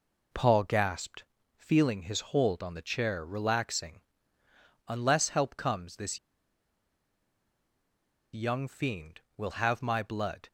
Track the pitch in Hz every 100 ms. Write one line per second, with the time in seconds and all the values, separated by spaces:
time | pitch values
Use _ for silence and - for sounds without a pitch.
0 | _ _ _ - 127 107 98 110 101 90
1 | - - - _ _ _ - 156 147 98
2 | 85 104 - 143 120 87 92 85 - -
3 | 113 92 80 104 107 117 110 - 82 78
4 | _ _ _ _ _ _ - _ - 120
5 | 120 151 - 156 139 - 139 101 87 -
6 | 104 - _ _ _ _ _ _ _ _
7 | _ _ _ _ _ _ _ _ _ _
8 | _ _ _ 113 117 123 135 - 139 95
9 | 78 - _ - 104 - 117 120 120 113
10 | 107 107 104 80 -